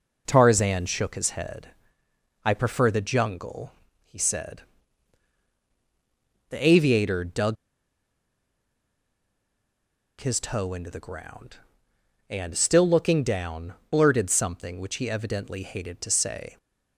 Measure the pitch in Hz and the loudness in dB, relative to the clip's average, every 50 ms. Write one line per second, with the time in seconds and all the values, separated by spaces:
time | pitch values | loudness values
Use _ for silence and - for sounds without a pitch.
0 | _ _ _ _ _ - - 131 123 120 110 - 107 98 95 92 90 - - - | _ _ _ _ _ 4 6 8 8 8 6 4 2 0 -2 -4 -4 -6 -4 -4
1 | 107 92 - - - - - - 85 - - - - - _ _ _ _ _ _ | -4 -6 -4 -6 -6 -6 -4 -6 -10 -10 -10 -14 -16 -20 _ _ _ _ _ _
2 | _ _ _ _ _ _ _ _ _ 110 104 - 123 120 - - 127 113 98 110 | _ _ _ _ _ _ _ _ _ -2 0 0 0 -2 2 2 2 2 2 0
3 | 101 - - 127 113 107 92 85 - - - - 110 - _ _ _ _ _ _ | -2 0 0 0 0 0 -4 -10 -12 -12 -12 -12 -14 -14 _ _ _ _ _ _
4 | _ _ - - - - - 82 - - - - - _ _ _ _ _ _ _ | _ _ -8 -4 -2 -2 -2 -4 -8 -10 -14 -18 -20 _ _ _ _ _ _ _
5 | _ _ _ _ _ _ _ _ _ _ _ _ _ _ _ _ _ _ _ _ | _ _ _ _ _ _ _ _ _ _ _ _ _ _ _ _ _ _ _ _
6 | _ _ _ _ _ _ _ _ _ _ - - 131 160 170 180 147 139 120 107 | _ _ _ _ _ _ _ _ _ _ -8 0 4 6 6 6 6 6 4 4
7 | 104 98 95 90 90 87 - 120 104 110 113 _ _ _ _ _ _ _ _ _ | 2 0 -2 -4 -4 -4 -2 0 0 0 -2 _ _ _ _ _ _ _ _ _
8 | _ _ _ _ _ _ _ _ _ _ _ _ _ _ _ _ _ _ _ _ | _ _ _ _ _ _ _ _ _ _ _ _ _ _ _ _ _ _ _ _
9 | _ _ _ _ _ _ _ _ _ _ _ _ _ _ _ _ _ _ _ _ | _ _ _ _ _ _ _ _ _ _ _ _ _ _ _ _ _ _ _ _
10 | _ _ _ - - 131 117 - - - - 110 95 92 92 90 85 87 87 85 | _ _ _ -6 -4 -2 -2 -2 -4 -4 -4 -4 -4 -4 -6 -8 -10 -10 -12 -12
11 | - - 90 78 - - - - - - - - _ _ _ _ _ _ _ _ | -12 -12 -14 -14 -14 -16 -20 -20 -20 -20 -20 -20 _ _ _ _ _ _ _ _
12 | _ _ _ _ _ _ 110 98 90 85 87 - - - - 170 180 175 170 160 | _ _ _ _ _ _ -8 -8 -6 -6 -2 -2 0 4 6 6 6 6 2 2
13 | - - 165 156 127 120 107 90 87 85 80 80 85 87 - _ _ _ - 151 | 4 2 2 2 2 0 -2 -2 -4 -8 -8 -10 -12 -14 -16 _ _ _ 2 4
14 | 156 147 131 123 101 - - - - 90 85 _ - 90 87 90 92 98 - - | 6 6 6 4 0 2 0 0 0 -2 -6 _ -12 -12 -10 -10 -10 -10 -6 -6
15 | 127 110 110 107 110 107 107 101 - - 95 95 92 - - 104 87 87 85 - | -6 -4 -4 -6 -4 -4 -6 -6 -6 -8 -10 -10 -10 -8 -10 -10 -10 -10 -12 -12
16 | - 110 - - - - - - - - - _ _ _ _ _ _ _ _ | -4 -2 0 0 0 -2 -4 -10 -12 -14 -18 _ _ _ _ _ _ _ _